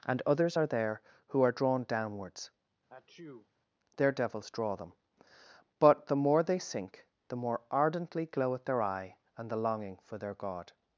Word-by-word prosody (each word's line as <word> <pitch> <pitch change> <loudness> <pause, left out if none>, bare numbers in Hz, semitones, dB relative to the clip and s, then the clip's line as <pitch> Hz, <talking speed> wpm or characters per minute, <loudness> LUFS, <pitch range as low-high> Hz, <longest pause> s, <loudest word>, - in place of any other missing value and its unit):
And 130 0 -1
others 170 +3 +3
are 160 -2 +3
there 110 -4 -2 0.3
who 135 -2 +3
are 125 - +7
drawn 130 -1 +1
downwards: 105 -6 -5 1.5
their 140 -1 +4
devils 115 -5 -4
draw 105 -4 -3
them. - - -14 0.9
But 150 -1 +8
the 145 - +1
more 145 +3 +5
they 185 +2 0
sink, 95 - -8 0.2
the 125 - -7
more 120 -1 -3
ardently 165 +3 0
gloweth 130 -4 -2
their 130 -2 0
eye, 95 -2 -4 0.2
and 115 -1 -10
the 115 - -3
longing 110 -4 -3
for 110 - -13
their 100 -1 -8
God. 90 -3 -8
125 Hz, 160 wpm, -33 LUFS, 110-145 Hz, 1.5 s, But